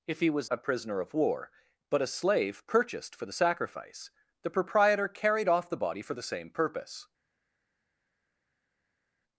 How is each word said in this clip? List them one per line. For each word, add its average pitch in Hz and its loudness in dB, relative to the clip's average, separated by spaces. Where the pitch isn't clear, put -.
If 160 -4
he 165 4
was 147 -2
a 120 0
prisoner 110 -2
of 87 -6
war, 95 0
but 143 2
a 131 0
slave 151 0
purchased - 0
for - -8
the 98 -12
sacrifice, - -2
the 170 -4
proprietor 202 4
carried 214 0
off 175 2
the 156 -4
body 95 -2
for 131 -8
the 120 -8
same 85 -8
purpose. - -4